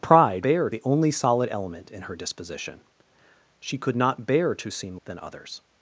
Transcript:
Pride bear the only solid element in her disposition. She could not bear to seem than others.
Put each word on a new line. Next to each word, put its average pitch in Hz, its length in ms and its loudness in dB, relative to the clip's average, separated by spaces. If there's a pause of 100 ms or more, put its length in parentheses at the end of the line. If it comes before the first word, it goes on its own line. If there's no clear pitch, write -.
Pride 123 440 6
bear 143 280 2
the 113 140 -6
only 151 260 2
solid 123 400 2
element 90 400 -8
in 92 120 -14
her 92 120 -10
disposition. 85 640 -12 (800)
She - 180 -8
could 131 200 -2
not 127 300 0
bear 165 280 2
to - 160 -8
seem 92 340 -10
than 87 160 -12
others. - 420 -16 (200)